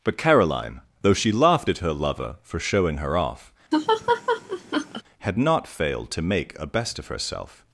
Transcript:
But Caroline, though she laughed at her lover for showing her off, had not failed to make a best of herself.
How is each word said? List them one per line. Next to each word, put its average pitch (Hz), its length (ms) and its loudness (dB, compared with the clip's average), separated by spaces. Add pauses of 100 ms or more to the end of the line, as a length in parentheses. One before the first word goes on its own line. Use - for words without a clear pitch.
But 107 140 -2
Caroline, 71 640 4 (200)
though 98 120 6
she 110 180 2
laughed 147 380 4
at 92 100 0
her 82 140 -2
lover 71 520 -4
for - 140 -8
showing 85 400 0
her 76 180 -2
off, 76 360 -4 (1700)
had 101 200 -2
not 156 300 2
failed 65 440 -4
to 85 100 -4
make 87 380 -2
a 78 80 -8
best 117 320 -4
of - 80 -14
herself. - 560 -10 (120)